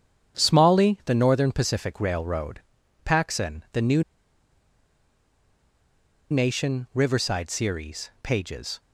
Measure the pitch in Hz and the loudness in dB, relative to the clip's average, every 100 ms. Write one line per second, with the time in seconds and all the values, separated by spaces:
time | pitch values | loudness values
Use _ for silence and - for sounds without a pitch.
0 | _ _ _ - - 156 165 185 202 202 | _ _ _ -2 4 6 6 6 4 0
1 | - 120 123 131 139 135 123 107 101 - | -2 2 4 4 0 0 -2 -2 -6 -4
2 | 101 87 82 82 73 - _ _ _ _ | -2 -2 -2 -4 -6 -12 _ _ _ _
3 | - 160 160 - 87 78 - 120 117 147 | 0 0 0 -4 -6 -8 -6 -2 0 0
4 | 160 _ _ _ _ _ _ _ _ _ | -2 _ _ _ _ _ _ _ _ _
5 | _ _ _ _ _ _ _ _ _ _ | _ _ _ _ _ _ _ _ _ _
6 | _ _ _ 139 127 - 143 131 123 127 | _ _ _ 0 0 -2 -4 -4 -4 -2
7 | 135 123 - 92 87 - 110 85 78 76 | 0 0 -2 -4 -6 -4 -4 -4 -10 -14
8 | - _ - 113 87 67 58 - _ | -16 _ -4 -4 -4 -12 -12 -14 _